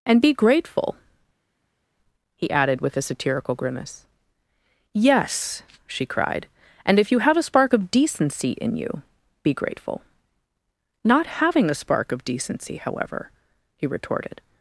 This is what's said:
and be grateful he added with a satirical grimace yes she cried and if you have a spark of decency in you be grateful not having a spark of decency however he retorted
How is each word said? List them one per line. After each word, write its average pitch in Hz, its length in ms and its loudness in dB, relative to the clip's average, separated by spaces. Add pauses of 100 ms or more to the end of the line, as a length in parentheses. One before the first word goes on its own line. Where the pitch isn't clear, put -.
and 233 160 6
be 294 120 6
grateful - 600 2 (1400)
he - 140 -4
added 135 300 0
with 139 160 -2
a 135 60 -2
satirical 131 520 -4
grimace 127 520 -8 (880)
yes - 720 2 (240)
she - 200 -6
cried - 420 -4 (360)
and 202 160 4
if 214 120 0
you 247 80 4
have 294 160 2
a 339 60 2
spark 269 320 4
of 202 180 0
decency 160 640 0
in - 220 -4
you - 280 -6 (400)
be 143 120 0
grateful - 480 -8 (1000)
not 269 220 4
having 302 440 0
a 143 40 0
spark - 360 -2
of 127 140 -6
decency - 520 -8
however - 540 -8 (460)
he 147 100 -6
retorted - 540 -6 (200)